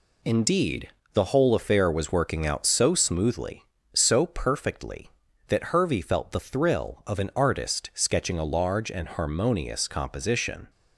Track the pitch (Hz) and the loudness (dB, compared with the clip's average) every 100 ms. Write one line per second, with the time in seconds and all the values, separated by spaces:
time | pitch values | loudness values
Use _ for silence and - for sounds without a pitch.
0 | _ _ - 113 110 190 101 64 - _ | _ _ 0 2 2 2 0 -4 -10 _
1 | _ - 95 139 131 107 - 104 92 80 | _ 0 4 4 6 4 4 4 4 2
2 | 78 87 82 78 78 73 - - 131 175 | 0 0 0 -2 -2 -2 0 2 2 2
3 | - 85 113 - 57 - _ _ _ - | 0 2 0 0 -8 -10 _ _ _ 0
4 | - 113 175 - 127 143 107 - 58 50 | 4 4 2 -2 -2 -2 -4 -6 -12 -12
5 | - _ _ _ _ 104 - 170 185 113 | -16 _ _ _ _ -2 0 0 2 -2
6 | - 87 - 90 - 127 170 107 53 - | 0 -2 -2 -8 -4 0 2 0 -4 -10
7 | - 104 98 - 135 98 - - - - | -6 -4 -2 0 0 0 -4 -6 -8 -4
8 | - 87 - 87 78 80 90 104 110 90 | 0 0 0 -2 0 0 0 -2 -4 -8
9 | 82 - 76 78 117 101 62 55 - - | -6 -4 -2 0 0 0 -4 -6 -6 -4
10 | 69 71 71 120 - - - _ _ | -6 -4 -2 -2 -4 -8 -18 _ _